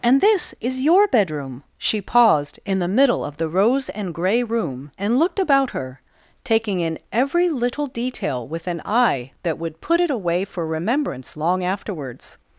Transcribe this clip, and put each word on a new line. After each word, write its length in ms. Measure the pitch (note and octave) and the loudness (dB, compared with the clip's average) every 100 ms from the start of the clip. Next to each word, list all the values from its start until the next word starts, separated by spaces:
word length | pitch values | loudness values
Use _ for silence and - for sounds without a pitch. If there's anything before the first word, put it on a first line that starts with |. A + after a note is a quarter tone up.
"And 160 | A#3 C4+ | 4 4
this 360 | G4+ G#4 - - | 4 2 -2 -4
is 200 | B3 C4 | -4 0
your 260 | C#4 F4+ G#4 | 4 4 4
bedroom!" 540 | A#3 F3 D3+ C3+ B2+ _ _ | 2 2 -2 -6 -8 _ _
she 240 | - G#3+ | -4 -4
paused 580 | - B3 A3+ D3+ D3 - | 2 4 6 4 0 -10
in 140 | - F#3+ | -4 -2
the 80 | F3 | 0
middle 360 | G#3 C4+ D#3 | 2 4 2
of 140 | C3+ D3 | -2 -4
the 100 | D#3+ | -2
rose 400 | F3 G#3+ C4+ B3+ | 2 2 2 -2
and 260 | - G3 | -6 -6
gray 280 | D#3+ F3+ A#3 | -2 0 0
room, 460 | A3+ A#3 E3 B2+ C#3+ - | 0 -2 -2 -6 -10 -6
and 220 | G3+ B3 | 0 2
looked 180 | E4+ - | 2 0
about 320 | D#4 C#4 C4+ | 2 2 2
her, 320 | F3+ C3 C3 _ _ _ _ | -4 -6 -10 _ _ _ _
taking 360 | - A3+ A3 F#3+ | 0 0 2 -2
in 180 | E3 D#3+ _ | -2 -4 _
every 400 | A3 C#4 E4+ F4 | -2 0 2 0
little 340 | C#4 A#3+ - | 0 -2 -2
detail 640 | D4 A3+ B3 - F3 B2+ A#2+ | -6 -4 -4 -4 -4 -4 -4
with 200 | E3 F3+ | -6 -4
an 140 | E3+ | -6
eye 500 | F3 A3 G3+ C3+ B2+ _ | -2 0 2 0 -6 _
that 160 | F3 D3 | -4 -2
would 200 | E3 D#3 | -4 -8
put 220 | - E4+ | 0 0
it 100 | E4+ | 2
away 360 | B3 F3 F3 G3 | 0 0 0 -2
for 200 | - D#3+ | -4 -4
remembrance 720 | D#3+ F3+ C#4+ B3 C3 - D3 | -2 0 0 -2 -6 -10 -4
long 300 | D#3+ F#3 F3+ | 0 0 0
afterwards. 720 | G3 - E3+ C3+ C3 - - _ | -4 -6 -6 -6 -10 -16 -20 _